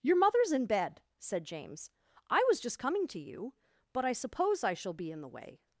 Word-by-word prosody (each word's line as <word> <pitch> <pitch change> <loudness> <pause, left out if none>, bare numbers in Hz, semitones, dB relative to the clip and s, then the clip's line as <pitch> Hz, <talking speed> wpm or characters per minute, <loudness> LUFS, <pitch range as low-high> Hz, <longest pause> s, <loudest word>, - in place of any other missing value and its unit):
"Your 340 +8 +5
mother's 420 +4 +6
in 265 -3 +2
bed," 205 -6 0 0.2
said 185 -4 -4
James; 155 -1 -11 0.4
"I - - +5
was 455 -6 +5
just 240 -1 -5
coming 360 +8 0
to 185 - -10
you, 200 - -11 0.4
but 255 +1 -1
I 255 - +2
suppose 355 - 0
I - - +2
shall 180 +1 -6
be 165 -1 -8
in 155 -1 -11
the 140 - -12
way." - - -16
245 Hz, 215 wpm, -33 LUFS, -, 0.4 s, mother's